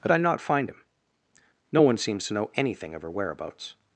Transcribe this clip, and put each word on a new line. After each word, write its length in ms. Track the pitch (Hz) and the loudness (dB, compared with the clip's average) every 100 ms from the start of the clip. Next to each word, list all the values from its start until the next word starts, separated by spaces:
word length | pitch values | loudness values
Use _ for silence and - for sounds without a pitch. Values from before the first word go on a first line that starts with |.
But 100 | 175 | 2
I 60 | 165 | 2
not 240 | 170 165 | 2 0
find 300 | - 143 127 | 0 0 -2
him. 80 | - _ _ _ _ _ _ _ _ _ | -10 _ _ _ _ _ _ _ _ _
No 100 | 151 | 4
one 160 | 143 113 | 6 4
seems 300 | - 101 - | -2 -4 -4
to 80 | |
know 160 | 107 107 | -4 -4
anything 400 | - 135 95 85 | -2 -2 -4 -10
of 80 | 80 | -10
her 80 | 82 | -8
whereabouts." 640 | 95 95 73 82 - - - _ | -4 -4 -6 -10 -12 -18 -18 _